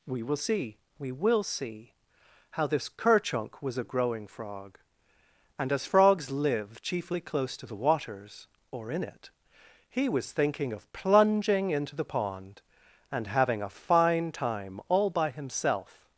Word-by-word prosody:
We 130 Hz, -5 st, -5 dB
will 145 Hz, +5 st, -1 dB
see, 145 Hz, -, -2 dB, 0.2 s
we 135 Hz, -3 st, -7 dB
will 210 Hz, -, +2 dB
see!" 110 Hz, -, -6 dB, 0.6 s
How -, -, 0 dB
this -, -, -1 dB
Ker 225 Hz, -1 st, +5 dB
Chunk 115 Hz, -, -5 dB
was 135 Hz, -3 st, -5 dB
a 125 Hz, -, -1 dB
growing 120 Hz, -4 st, -2 dB
frog, 100 Hz, -2 st, -12 dB, 0.8 s
and 135 Hz, 0 st, -3 dB
as 140 Hz, -1 st, 0 dB
frogs 190 Hz, -7 st, +6 dB
live 125 Hz, -6 st, -2 dB
chiefly 175 Hz, 0 st, -3 dB
close 140 Hz, -5 st, -3 dB
to -, -, -13 dB
the 110 Hz, -, -10 dB
waters, 105 Hz, -6 st, -1 dB, 0.2 s
or -, -, -8 dB
in -, -, -2 dB
it, -, -, -13 dB, 0.6 s
he 265 Hz, +2 st, 0 dB
was -, -, -2 dB
thinking 145 Hz, -4 st, 0 dB
of 105 Hz, -, -11 dB
plunging 210 Hz, -1 st, +4 dB
into 145 Hz, -1 st, -2 dB
the 160 Hz, 0 st, -3 dB
pond, 95 Hz, -3 st, -5 dB, 0.5 s
and 110 Hz, -, -4 dB
having 120 Hz, 0 st, +2 dB
a 100 Hz, -, -4 dB
fine 170 Hz, -, +3 dB
time 105 Hz, -7 st, -5 dB
all 195 Hz, +2 st, +3 dB
by 160 Hz, -3 st, 0 dB
himself. 135 Hz, -2 st, -3 dB
140 Hz, 155 wpm, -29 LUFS, 110-175 Hz, 0.8 s, frogs